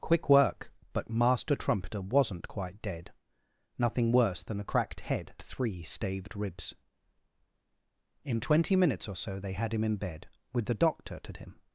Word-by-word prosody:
Quick 165 -2 +1
work, 140 -7 +5 0.2
but - - -4
master 120 +6 +3
trumpeter 100 -4 -2
wasn't 95 -3 +1
quite 95 +1 -7
dead; 85 -5 -7 0.6
nothing 120 -1 +1
worse 115 -7 +3
than 105 -2 -6
a 105 - -5
cracked - - -1
head - - -4
three 105 -9 -4
staved 95 +4 0
ribs. 95 -5 -3 1.5
In 115 -5 -1
twenty 155 - +4
minutes 170 - +3
or 100 - -6
so 95 +2 -1
they 95 -1 -6
had 110 +4 -3
him 110 0 0
in 110 -1 +1
bed, 90 -6 -7 0.3
with 120 -3 0
the 120 - 0
doctor 160 +8 0
to - - -11
him. - - -16
110 Hz, 165 wpm, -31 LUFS, 95-125 Hz, 1.5 s, work